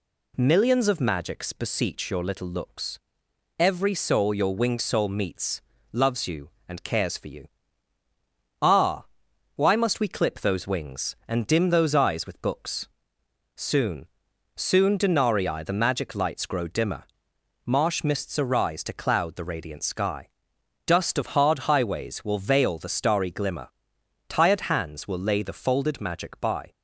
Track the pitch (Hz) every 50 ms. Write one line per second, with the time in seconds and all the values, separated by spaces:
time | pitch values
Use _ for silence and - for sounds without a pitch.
0 | _ _ _ _ _ _ _ - 123 131 160 190 233 254 254 254 226 208 196 -
1 | 139 113 95 90 90 - 85 _ - - - _ 117 - - - 123 95 - -
2 | - - 101 90 87 92 95 - 92 90 87 90 - _ _ - - - - -
3 | _ _ _ _ _ _ _ _ _ _ _ - 170 190 185 175 190 202 202 -
4 | - - 143 110 101 104 107 101 101 95 95 95 120 123 120 113 - - - 110
5 | 107 98 98 104 101 90 - - - - - - _ _ _ _ _ _ - 117
6 | 131 135 127 - - - 82 73 71 76 _ _ _ - 90 87 _ - 117 110
7 | 95 87 - - - 78 67 73 67 - _ _ _ _ _ _ _ _ _ _
8 | _ _ _ _ _ _ _ _ _ _ _ _ 147 165 196 196 147 95 80 71
9 | - - _ _ _ _ _ _ _ _ _ - 143 165 208 233 233 220 - -
10 | 214 196 - - 175 131 - - - 104 95 92 - 95 98 87 76 69 65 -
11 | - - - _ _ - 117 117 110 - 156 165 180 180 170 170 165 151 135 147
12 | 131 101 82 82 - - - _ - 107 - _ - - - - - _ _ _
13 | _ _ _ _ _ _ _ _ _ _ _ - - - - 143 123 104 82 69
14 | - _ _ _ _ _ _ _ _ _ _ - - - - 185 190 196 208 180
15 | 208 190 175 147 131 120 110 104 92 85 78 80 80 - 98 104 117 123 127 -
16 | 135 - - 104 95 87 - - - - - 90 87 85 - - 113 104 85 -
17 | - _ _ _ _ _ _ _ _ _ _ _ _ - 127 139 151 170 165 -
18 | - 147 143 - - - - - 139 123 127 120 101 82 80 78 - - 98 -
19 | - 131 120 104 87 85 82 - 85 85 85 82 80 80 76 73 - - - -
20 | 101 95 78 69 67 _ _ _ _ _ _ _ _ _ _ _ _ - 165 185
21 | 175 - - 151 127 - - 147 139 151 156 139 - - 147 139 123 101 92 76
22 | 67 62 - - - 107 104 101 95 104 135 143 135 104 85 80 - 110 - -
23 | - 117 107 101 95 92 87 - 101 98 90 73 62 - _ _ _ _ _ _
24 | _ _ _ _ _ _ - - 165 180 202 196 - - 165 127 92 73 76 76
25 | - - 95 90 95 104 104 104 104 95 - - - 131 127 139 135 151 143 -
26 | 107 92 85 - - - - _ - 110 101 78 - - _ _